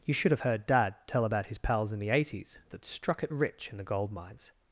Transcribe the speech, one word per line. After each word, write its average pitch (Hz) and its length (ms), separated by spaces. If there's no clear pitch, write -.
You 147 100
should 160 180
have 143 100
heard 113 280
dad 113 280
tell 120 180
about 107 220
his 110 100
pals 110 340
in 104 80
the 104 100
eighties 131 500
that - 160
struck - 380
it - 80
rich 147 420
in 104 60
the 98 60
gold 104 280
mines. 90 400